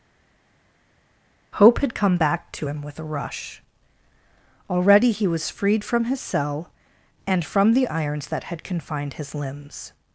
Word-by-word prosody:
Hope 225 +6 +8
had 275 -4 -1
come 190 -4 +2
back 170 +2 0
to 145 - -5
him 145 +1 -5
with 145 0 -11
a 160 - -8
rush. 155 -2 -7 1.1
Already 200 +6 +5
he 215 -2 -1
was 165 -2 -2
freed 205 +1 0
from 235 +1 0
his 260 +2 -2
cell, 145 +3 -3 0.6
and 185 -3 +1
from 200 +6 +3
the 255 0 +2
irons 150 -2 -3
that - - -5
had 170 -3 -8
confined 150 -6 -5
his 150 -1 -9
limbs. 145 0 -8
170 Hz, 150 wpm, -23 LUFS, 150-205 Hz, 1.1 s, Hope